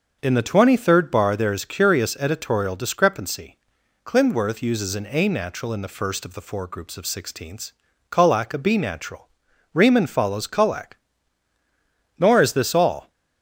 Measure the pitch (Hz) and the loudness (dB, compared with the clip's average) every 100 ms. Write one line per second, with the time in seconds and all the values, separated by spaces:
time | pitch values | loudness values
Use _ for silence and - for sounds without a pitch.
0 | _ _ 135 127 113 180 247 254 - 170 | _ _ 0 0 2 4 6 4 4 4
1 | 156 117 101 104 107 98 - - 196 160 | 4 0 0 0 -2 -2 -8 0 2 2
2 | 110 - 139 156 - 107 98 92 95 - | 0 -4 -4 -4 -2 -2 -2 -6 -8 0
3 | 196 196 95 - - _ _ _ _ _ | 0 0 -10 -10 -14 _ _ _ _ _
4 | - 247 269 139 104 113 120 113 98 98 | -2 2 2 2 -2 -2 -2 -2 -4 -6
5 | 104 147 202 143 87 - 120 107 98 - | -4 -2 0 -2 -6 -8 -8 -6 -8 -6
6 | 98 95 90 95 - 101 90 - 82 - | -6 -6 -10 -16 -10 -10 -8 -12 -14 -12
7 | - 101 - - 82 90 - _ _ _ | -10 -10 -12 -16 -16 -14 -16 _ _ _
8 | _ - 175 110 117 147 165 220 117 80 | _ 2 4 4 -2 -2 0 0 -2 -6
9 | - 82 _ _ _ _ _ 156 233 247 | -12 -16 _ _ _ _ _ 4 6 6
10 | 156 - 104 101 - - 208 - - - | 2 0 -2 -4 -4 0 0 0 -12 -20
11 | _ _ _ _ _ _ _ _ _ _ | _ _ _ _ _ _ _ _ _ _
12 | _ _ 180 233 139 139 120 170 165 73 | _ _ 4 6 4 0 0 2 2 0
13 | - _ _ _ | -14 _ _ _